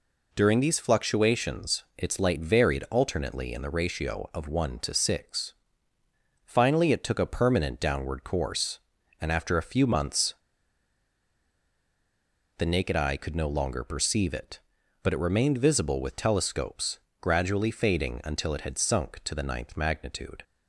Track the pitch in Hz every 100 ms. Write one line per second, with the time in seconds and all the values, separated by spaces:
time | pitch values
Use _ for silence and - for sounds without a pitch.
0 | _ _ _ - 104 113 147 - - 110
1 | - 110 107 117 - 107 90 - _ -
2 | 90 - 92 76 80 110 110 69 - 120
3 | 139 - 67 65 62 60 71 85 87 -
4 | 69 98 - - 71 80 76 62 - -
5 | - 87 - - - _ _ _ _ _
6 | _ _ _ _ _ - 123 160 170 110
7 | - 107 90 - 123 120 71 - 78 69
8 | 67 67 - 90 64 - - - _ _
9 | _ _ 80 82 - 85 - 123 131 78
10 | 71 - - - _ _ _ _ _ _
11 | _ _ _ _ _ _ _ _ _ _
12 | _ _ _ _ _ - 82 87 92 82
13 | 71 69 - 78 73 73 67 64 - 73
14 | - 113 92 - - - _ _ _ _
15 | 95 73 87 101 139 127 139 147 76 67
16 | 67 - 113 101 - - 62 - - -
17 | _ _ 90 85 90 101 110 - 113 85
18 | 67 60 78 76 80 73 - 65 - 107
19 | 67 - - 76 69 62 - - 78 76
20 | - - - - - _